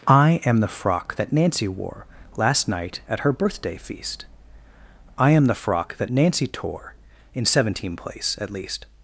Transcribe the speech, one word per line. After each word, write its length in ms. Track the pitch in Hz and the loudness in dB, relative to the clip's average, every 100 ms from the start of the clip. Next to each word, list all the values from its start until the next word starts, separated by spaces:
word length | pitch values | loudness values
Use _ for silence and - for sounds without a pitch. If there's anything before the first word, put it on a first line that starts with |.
| - | 6
I 340 | 135 151 165 | 6 6 4
am 140 | 127 113 | 4 2
the 80 | 104 | 2
frock 480 | - 101 87 - | 0 -2 -2 -4
that 160 | - 104 | -6 0
Nancy 360 | 151 170 - 101 | 2 2 0 -4
wore 380 | 95 92 - - - - - | -4 -10 -12 -18 -20 -14 0
Last 300 | 110 139 - | 0 2 -2
night 340 | 90 90 - - | -4 -6 -10 -8
at 100 | 110 | -2
her 120 | 143 | 0
birthday 460 | 131 196 - 87 82 | 0 -2 -2 -8 -8
feast. 480 | - - - - - - - - - - - - - - | -12 -12 -12 -12 -16 -20 -20 -20 -20 -20 -20 -20 -18 2
I 140 | 135 | 4
am 140 | 156 | 6
the 80 | 131 | 4
frock 440 | 104 - 87 82 - | 2 0 -2 -2 -6
that 140 | 98 | -2
Nancy 360 | 123 170 - 131 | 2 2 2 -4
tore 480 | - 90 82 - - - - - | -6 -8 -8 -14 -20 -20 -20 -12
In 100 | 127 | -4
seventeen 520 | 113 147 110 95 95 85 | 0 2 2 -2 -8 -10
place, 420 | - - - - | -14 -8 -8 -6
at 100 | 101 | -8
least. 360 | 101 - - - _ | -8 -10 -12 -14 _